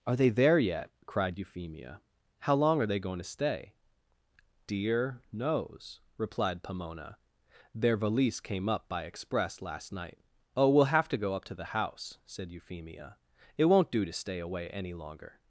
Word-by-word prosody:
"Are 125 - +2
they 130 0 +6
there 135 +8 +7
yet?" 100 - 0 0.2
cried 95 -3 -2
Euphemia. 85 -9 -11 0.4
"How 140 - +3
long 150 +2 +4
are 110 - +1
they 100 -1 0
going 95 -2 -5
to 85 - -9
stay?" - - -3 0.9
"Dear 115 +5 -1
knows!" 140 +9 -4 0.2
replied 90 -1 -2
Pomona. 85 -4 -10 0.6
"Their 115 0 +3
valise 110 +3 +1
came 100 -2 -5
up 110 -3 -2
by - - -4
express - - -4
last - - -9
night." - - -9 0.4
"Oh, 135 0 +7
we'll 140 +2 +6
have 160 0 +5
to - - -2
go 100 -2 -1
up 95 - -7
to - - -10
the - - -6
house," - - -4
said 85 +8 -10
Euphemia. 85 -1 -14 0.4
"It 155 - +6
won't 190 0 +7
do 115 -4 +1
to 85 -4 -6
stay 95 -3 -5
away 85 0 -7
any 90 -3 -7
longer." 75 -2 -14
100 Hz, 170 wpm, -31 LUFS, 90-130 Hz, 0.9 s, there